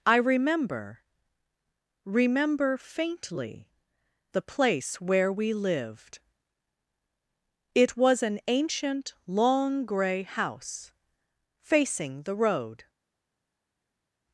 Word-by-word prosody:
I 220 +2 +7
remember 255 - +1 1.0
remember 265 +6 +2
faintly 330 +6 -7 0.6
the - - -1
place 235 - 0
where 190 +1 +2
we 215 +3 -2
lived. 145 - -4 1.6
It 250 -1 +5
was 255 -1 +4
an 210 -3 -1
ancient 275 +1 -1
long 265 +7 +2
grey 195 -3 -1
house, - - -6 0.7
facing 175 - 0
the 195 - -5
road. 190 - -1
230 Hz, 80 wpm, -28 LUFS, 190-270 Hz, 1.6 s, I